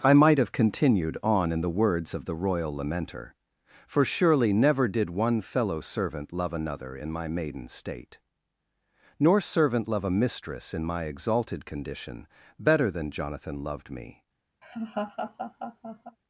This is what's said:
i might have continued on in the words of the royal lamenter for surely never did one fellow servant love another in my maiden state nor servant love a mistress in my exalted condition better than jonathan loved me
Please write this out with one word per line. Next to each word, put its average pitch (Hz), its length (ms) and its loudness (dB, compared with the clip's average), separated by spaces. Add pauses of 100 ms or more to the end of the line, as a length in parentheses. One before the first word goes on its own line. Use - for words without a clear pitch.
i 139 120 8
might 151 240 8
have 120 120 0
continued 104 680 2
on 98 300 2
in 82 100 0
the 87 80 0
words 87 460 0
of 73 100 -6
the 90 80 -4
royal 85 400 -2
lamenter 71 640 -6 (500)
for - 180 2
surely 139 480 4
never 127 360 4
did 98 240 0
one 110 300 0
fellow 101 380 -2
servant 76 540 -4
love 87 220 -2
another 73 400 -4
in 73 160 -6
my 82 160 -4
maiden 76 400 -6
state - 500 -12 (1000)
nor 175 200 6
servant 123 480 0
love 107 160 0
a 95 60 -2
mistress 90 640 -2
in 82 100 -4
my 85 200 -4
exalted 80 640 -4
condition 69 600 -10 (300)
better 143 320 2
than 78 220 -4
jonathan 73 520 -8
loved 73 280 -8
me 60 320 -14 (2000)